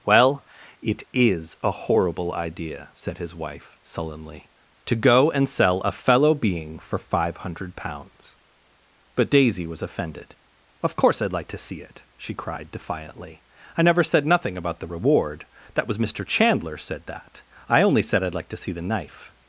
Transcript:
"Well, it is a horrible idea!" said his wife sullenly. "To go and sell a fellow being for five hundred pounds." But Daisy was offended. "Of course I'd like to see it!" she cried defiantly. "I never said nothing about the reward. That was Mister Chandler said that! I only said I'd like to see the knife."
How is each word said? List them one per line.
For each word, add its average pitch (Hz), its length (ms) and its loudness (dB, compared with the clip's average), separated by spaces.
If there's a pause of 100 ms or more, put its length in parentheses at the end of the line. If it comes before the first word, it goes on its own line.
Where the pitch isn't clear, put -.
"Well, 127 440 4 (340)
it 107 220 -2 (100)
is 98 480 2
a 110 80 0
horrible 92 640 0
idea!" 82 580 -8
said - 280 -8
his 85 160 -8
wife 73 480 -12
sullenly. 78 680 -10 (380)
"To 135 80 2
go 127 340 6
and 139 180 2
sell 92 340 2
a 98 100 0
fellow 139 420 4
being 87 460 -2
for - 180 -6
five 87 400 -2
hundred 90 380 -10
pounds." - 600 -12 (800)
But 120 160 2
Daisy 113 380 4
was 82 160 -6
offended. - 520 -8 (460)
"Of - 140 -2
course - 260 2
I'd 95 120 -2
like 85 160 -4
to - 180 -6
see 87 160 -6
it!" - 240 -20 (100)
she - 180 -10
cried 80 380 -10
defiantly. 80 720 -10 (320)
"I 165 60 2
never 170 220 6
said 143 220 2
nothing 151 300 0
about 85 240 -4
the 82 80 -8
reward. 85 640 0 (260)
That - 140 -2
was 107 120 -2
Mister 107 240 -2
Chandler 98 560 0
said - 280 -8
that! - 380 -14 (260)
I 123 120 6
only 156 220 4
said 98 180 2
I'd 90 140 -2
like 85 140 -6
to - 80 -8
see - 160 -6
the 85 80 -6
knife." 90 500 -6 (180)